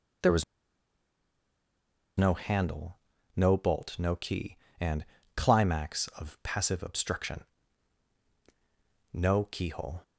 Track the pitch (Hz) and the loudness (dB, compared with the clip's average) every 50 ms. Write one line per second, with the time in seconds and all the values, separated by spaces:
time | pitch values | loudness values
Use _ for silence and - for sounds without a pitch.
0 | _ _ _ _ - 180 85 85 - _ _ _ _ _ _ _ _ _ _ _ | _ _ _ _ 4 4 4 4 2 _ _ _ _ _ _ _ _ _ _ _
1 | _ _ _ _ _ _ _ _ _ _ _ _ _ _ _ _ _ _ _ _ | _ _ _ _ _ _ _ _ _ _ _ _ _ _ _ _ _ _ _ _
2 | _ _ _ - 95 95 90 - - - 107 98 92 82 78 78 80 85 - _ | _ _ _ 2 4 4 2 0 -2 -2 0 0 0 -2 -4 -6 -10 -12 -14 _
3 | _ _ _ _ _ _ _ - 95 92 95 95 - 92 80 - - - - - | _ _ _ _ _ _ _ 4 4 6 4 4 4 0 0 0 -4 -10 -8 -4
4 | 87 87 87 - - - 95 82 - - - _ _ _ _ - 87 82 78 78 | -2 -2 -2 -4 -4 -6 -4 -6 -6 -8 -14 _ _ _ _ -6 -4 -2 -2 -4
5 | 80 - - _ _ _ _ - - - 117 110 107 90 82 76 76 - - - | -6 -10 -18 _ _ _ _ 0 4 6 6 6 6 4 2 -2 -4 -6 -6 -8
6 | - - - - - 76 - _ _ - - 101 - - 95 85 - - - - | -8 -8 -8 -12 -12 -12 -12 _ _ -6 -4 -4 -2 -2 -2 -4 -6 -8 -6 -6
7 | - - 90 - - - - - - _ _ _ _ _ _ _ _ _ _ _ | -4 -4 -4 -4 -4 -8 -8 -10 -12 _ _ _ _ _ _ _ _ _ _ _
8 | _ _ _ _ _ _ _ _ _ _ _ _ _ _ _ _ _ _ _ _ | _ _ _ _ _ _ _ _ _ _ _ _ _ _ _ _ _ _ _ _
9 | _ _ - 92 87 92 98 104 104 - - - 92 82 - - - - 87 87 | _ _ -6 0 2 2 2 2 0 -2 -6 -6 -6 -6 -4 -8 -10 -8 -10 -12
10 | - _ _ | -14 _ _